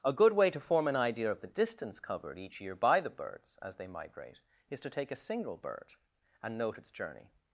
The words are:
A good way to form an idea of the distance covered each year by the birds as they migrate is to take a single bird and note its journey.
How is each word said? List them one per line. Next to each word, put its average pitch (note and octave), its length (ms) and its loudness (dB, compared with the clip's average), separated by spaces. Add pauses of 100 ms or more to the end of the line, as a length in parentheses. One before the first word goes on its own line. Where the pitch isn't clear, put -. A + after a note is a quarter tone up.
A C3+ 80 4
good G#3+ 220 8
way G3+ 160 6
to D#3 100 -4
form D#3 280 2
an C#3 80 2
idea A#2 340 2
of G2 120 -2
the - 60 -12
distance - 520 -2
covered E2 400 -8
each F#2+ 200 -12
year F#2+ 160 -8
by C3+ 260 6
the C3 100 -6
birds - 500 -12
as F#2 140 -10
they F#2 100 -10
migrate D#2+ 540 -12 (300)
is C#3 100 -10
to C#3+ 100 -10
take C#3 220 -6
a B2+ 40 -6
single F3 420 -6
bird - 340 -10 (500)
and A2+ 160 -6
note A2 200 -2
its - 120 -20
journey. D2+ 420 -12 (220)